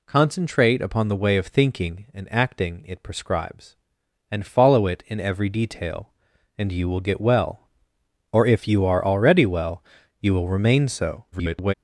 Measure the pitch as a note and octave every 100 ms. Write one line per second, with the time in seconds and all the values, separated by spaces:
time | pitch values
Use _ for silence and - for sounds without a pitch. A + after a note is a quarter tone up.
0 | _ C#3 D3+ - E3+ - A#2 B2 - A2+
1 | G#2+ G2 G2+ G2 F#2 - C#3 - F2 F2
2 | G#2 G2 F#2+ A2+ B2+ - F2 E2+ - F#2
3 | - - - E2+ E2 - - _ _ _
4 | _ _ _ G#2 G2+ - C3 B2+ G2 F2+
5 | - G#2+ G2 F#2+ G2+ G#2+ A2+ - E2+ -
6 | - _ _ _ _ - G2+ F2+ F2+ F#2
7 | F#2 F#2+ A2 B2 D#2+ - _ _ _ _
8 | _ _ _ A2+ A#2+ A2+ - G#2+ F#2 F2+
9 | G2 G2 B2 F3+ A2 F2 E2 E2+ _ -
10 | _ _ G2+ F#2 F2 F#2+ A2 C3+ C#3 -
11 | E2 D2+ _ F#2 F#2+ E2+ G2 G2